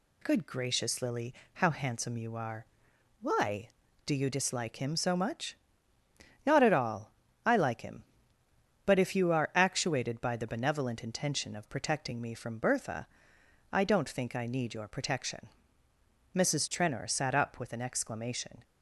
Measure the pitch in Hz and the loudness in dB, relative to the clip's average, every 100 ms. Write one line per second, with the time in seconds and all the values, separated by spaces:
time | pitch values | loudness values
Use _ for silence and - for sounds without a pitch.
0 | _ _ - 277 - 127 123 - 113 - | _ _ 0 0 0 -4 -2 -2 -2 -2
1 | 123 120 120 - - - 180 143 139 117 | -2 -2 -6 -10 -20 0 2 2 -4 -2
2 | - 117 113 113 113 110 - _ _ _ | -4 -4 -6 -6 -6 -8 -12 _ _ _
3 | _ _ 233 440 107 104 117 _ _ _ | _ _ 0 2 0 -2 -8 _ _ _
4 | - 139 135 135 - 123 117 - 135 165 | -4 0 0 0 -2 -4 -6 -4 -4 -2
5 | 185 180 202 330 - - _ _ _ _ | 0 0 0 -4 -10 -12 _ _ _ _
6 | _ _ - _ - 302 240 165 117 104 | _ _ -20 _ 4 8 8 6 2 -4
7 | 101 _ _ _ 220 233 143 117 - - | -10 _ _ _ 2 4 4 0 -10 -14
8 | - _ _ _ _ _ _ _ - 190 | -20 _ _ _ _ _ _ _ 4 4
9 | 180 190 175 160 143 180 185 - 185 147 | 6 4 4 4 4 4 4 2 0 0
10 | 117 117 127 117 117 117 131 151 127 117 | 0 -2 -2 -2 -4 0 0 2 -2 -4
11 | 117 - 147 139 - 107 - 139 - 151 | -8 -4 -4 -2 -4 -10 -8 -6 -2 -4
12 | - 120 117 113 117 110 180 269 - 80 | -4 -8 -8 -8 -8 -2 0 0 -2 -8
13 | - _ _ _ _ _ _ 196 196 202 | -10 _ _ _ _ _ _ -2 2 2
14 | 131 - 120 123 117 131 120 110 104 - | 2 -4 -4 -4 -4 -4 -4 -6 -10 -8
15 | - 127 - - - _ _ _ _ _ | -4 -4 -4 -10 -16 _ _ _ _ _
16 | _ _ _ 185 185 147 - - 175 113 | _ _ _ 2 2 2 -2 0 0 0
17 | - - 135 139 - - 120 117 123 - | -4 -2 2 2 0 -2 -10 -6 -6 -6
18 | - 110 120 120 - - - _ | -6 -6 -6 -6 -8 -16 -20 _